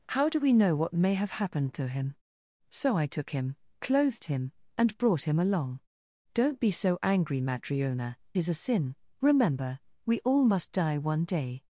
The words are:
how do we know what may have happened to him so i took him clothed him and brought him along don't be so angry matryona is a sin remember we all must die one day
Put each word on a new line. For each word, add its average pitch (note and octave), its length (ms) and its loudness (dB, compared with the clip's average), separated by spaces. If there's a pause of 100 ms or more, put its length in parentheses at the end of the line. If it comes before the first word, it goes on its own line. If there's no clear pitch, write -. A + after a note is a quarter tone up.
how C#4+ 200 0
do D#4 100 -2
we C4+ 140 4
know G3+ 220 6
what D3+ 180 -2
may F#3 220 2
have G3 160 -2
happened C#3+ 440 -2
to C3 120 -4
him C3+ 280 -4 (540)
so B3+ 260 0
i D3+ 120 0
took - 240 -6
him C3+ 260 -4 (240)
clothed C#4 440 0
him C3 260 -4 (260)
and A#3 200 0
brought G3+ 260 0
him D#3 160 0
along E3 400 -2 (540)
don't C4 260 0
be A3 120 2
so F3+ 320 0
angry E3+ 380 0
matryona B2+ 760 -4 (200)
is E3 120 0
a F3 60 0
sin D#3 400 0 (260)
remember D3 600 2 (260)
we A3+ 140 0
all C4+ 240 2
must G3+ 280 2
die D#3 260 0
one D#3 260 0
day C3 400 -4 (140)